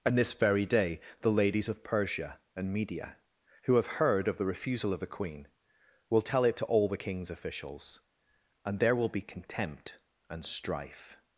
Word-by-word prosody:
And 125 - +3
this 120 - +7
very 100 0 +3
day 85 -4 +2 0.2
the 115 - +4
ladies 105 +1 +3
of 110 - -5
Persia 105 -3 -2 0.2
and 95 +1 -4
Media 105 0 -5 0.5
who 125 - +5
have 115 - +2
heard 95 0 +4
of - - 0
the 100 -2 -1
refusal 105 +2 -1
of 90 - -5
the - - -6
queen 75 -7 -8 0.6
will 110 -1 +4
tell 130 +2 +2
it 120 -2 +4
to - - 0
all 105 -1 +4
the 100 0 -4
king's 90 -3 -6
officials, 85 - -7 0.6
and 100 -1 -4
there 120 +2 +5
will 120 -2 +1
be 100 - -4
contempt 75 -6 -6 0.3
and 80 -2 -9
strife! - - 0
100 Hz, 180 wpm, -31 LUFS, 95-110 Hz, 0.6 s, this